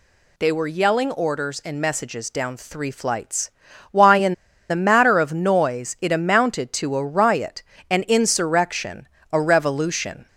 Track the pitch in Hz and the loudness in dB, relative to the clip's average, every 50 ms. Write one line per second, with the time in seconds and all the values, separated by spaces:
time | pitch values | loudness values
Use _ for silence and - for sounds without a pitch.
0 | _ _ _ _ _ _ _ _ 160 160 160 160 160 156 160 175 190 202 214 240 | _ _ _ _ _ _ _ _ 0 0 0 0 -4 -4 -2 0 0 2 2 2
1 | 262 277 - - 170 156 147 139 143 143 139 - _ 165 147 147 156 156 151 - | -2 -4 -4 -2 -2 -2 -2 -4 -6 -8 -8 -10 _ -10 -6 -4 -4 -4 -4 -4
2 | - 117 - 117 113 - - 143 127 127 127 120 - - - 151 147 139 131 - | -8 -10 -10 -10 -10 -8 -6 -6 -6 -6 -8 -12 -16 -16 -10 -8 -8 -8 -8 -6
3 | - 131 120 107 - _ - - - - _ _ _ - - - - _ - 196 | -4 -4 -4 -4 -6 _ -8 -8 -8 -10 _ _ _ -20 -20 -20 -20 _ 6 8
4 | 202 196 202 196 196 185 180 _ _ _ _ _ _ - 170 170 185 202 214 233 | 8 8 8 6 4 0 -2 _ _ _ _ _ _ -4 -4 0 2 4 4 4
5 | 254 254 214 175 156 143 156 165 180 196 190 185 160 131 123 123 123 - - _ | 4 4 4 2 2 0 -2 -2 0 2 2 2 2 0 -2 -6 -10 -12 -10 _
6 | - 170 165 160 170 180 196 220 247 247 - 160 127 120 - - 160 143 135 135 | -4 -2 -2 -2 0 2 2 2 2 2 -2 -6 -8 -6 -6 -6 -4 -4 -4 -4
7 | 139 143 147 185 214 233 208 147 107 - _ - - _ - - - _ 185 185 | -4 -2 0 2 2 2 2 0 -4 -8 _ -18 -20 _ -20 -20 -6 _ -2 -2
8 | 190 - 226 226 226 202 - - 170 156 160 175 175 - - - - 95 90 101 | 0 2 2 2 2 0 0 -2 -2 2 2 2 0 0 -4 -10 -8 -10 -12 -14
9 | - _ _ _ _ _ - 156 151 160 170 165 147 147 139 139 156 170 165 - | -18 _ _ _ _ _ -2 -2 2 4 2 2 2 0 -2 -2 -4 -4 -4 -6
10 | - 101 - - - _ _ | -8 -8 -10 -14 -20 _ _